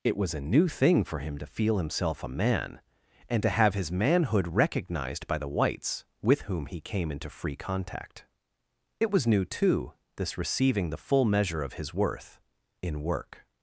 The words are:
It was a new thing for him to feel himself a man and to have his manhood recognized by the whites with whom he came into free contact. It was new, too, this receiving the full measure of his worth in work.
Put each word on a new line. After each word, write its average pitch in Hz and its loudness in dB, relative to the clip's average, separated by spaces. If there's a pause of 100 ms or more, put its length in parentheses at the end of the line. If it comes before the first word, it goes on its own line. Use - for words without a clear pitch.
It 120 0
was 92 -2
a 76 -4
new 110 4
thing 151 4
for 80 -4
him 71 -6
to 73 -6
feel 107 0
himself 80 -2
a - -8
man 71 -2 (480)
and 113 0
to 110 2
have 104 4
his 87 -2
manhood 110 2
recognized 85 -2
by 80 0
the 71 -4
whites 80 -2 (160)
with 127 4
whom 82 -4
he 85 -8
came 85 -4
into 71 -8
free 73 -6
contact. - -8 (760)
It 220 0
was 143 4
new, 101 6
too, 90 0 (240)
this - -4
receiving 101 0
the 76 -4
full 135 2
measure 98 0
of 69 -6
his 78 -8
worth 90 -4 (420)
in 76 -4
work. 76 -6 (180)